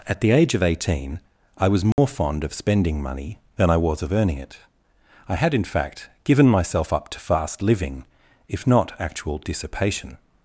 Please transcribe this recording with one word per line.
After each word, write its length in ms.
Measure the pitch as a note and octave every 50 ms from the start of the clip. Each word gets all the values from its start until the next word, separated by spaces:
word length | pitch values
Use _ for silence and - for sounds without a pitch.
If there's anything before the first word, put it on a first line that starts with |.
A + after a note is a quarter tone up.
| -
At 140 | - G2+ -
the 100 | - G#2+
age 240 | A#2 D3 E3 - -
of 80 | G2+ F2+
eighteen 560 | F2 E2 - - - E2 C#2 C#2 C2+ D2+ E2+ _ _ _ _ _ _ _ -
I 80 | F#2+
was 180 | G2 G2+ F#2+ F2
more 220 | G#2+ G#2+ - C#3+
fond 360 | C3 - - E2+ D2 D2+ D2+ D2
of 100 | D#2 -
spending 500 | - - G#2+ G#2 G#2 F2+ E2+ D#2 D2+ C#2
money 360 | C2 C2 C2+ C#2 D#2+ A2 _ _ _ _
than 120 | - F#2+ E2+
I 80 | E2+
was 260 | E2+ E2 E2 D2+ -
of 100 | D2 D2
earning 260 | F#2 G#2+ G#2+ F#2 D2 C#2
it. 200 | C2+ - - - _ _ _ _ _ _ _ _ _ _ _ - _ -
I 60 |
had 220 | F#2+ F2 C#3+ E3+ D3
in 100 | A#2 F#2
fact 460 | - - E2+ C#2 - - - - - _ _ _
given 220 | - C#3+ B2+ C#3+
myself 440 | B2+ A2 F#2+ E2+ - - F2 D#2+ -
up 160 | - D2 - -
to 100 | - -
fast 420 | - - F#2+ D#2+ D#2 D2+ - -
living, 420 | G2 G2+ A#2 F#2+ E2 C#2 C2+ C2 - _ _ _ _ _ _ _ _
if 220 | - - - -
not 260 | B2+ B2 A#2 F#2 - - -
actual 380 | F#2 D#2 - - - D#2+ D2+
dissipation. 800 | D2+ - - D#2 - - D2 - - G2 G#2 G2 - - B1+ B1 - _ _ _ _